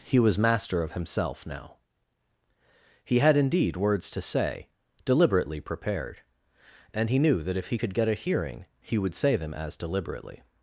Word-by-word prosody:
He 130 - +3
was 110 -5 +4
master 115 -5 +2
of 80 - -6
himself 85 -2 -3
now. - - -12 1.3
He 125 - +2
had 150 +2 +6
indeed 145 - +2
words 100 -1 +1
to - - -4
say, - - -1 0.4
deliberately 110 - +3
prepared, - - -6 0.7
and 110 +1 -1
he 130 +2 +3
knew 145 - +4
that 95 +2 -3
if 90 -1 -5
he 120 - -1
could 110 -4 -3
get 115 -1 +2
a 110 - +2
hearing - - -3 0.2
he 115 - -3
would 95 -4 -1
say 140 -1 +3
them 75 -1 -7
as 80 -1 -7
deliberately. 90 +1 -6
105 Hz, 170 wpm, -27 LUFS, 90-125 Hz, 1.3 s, had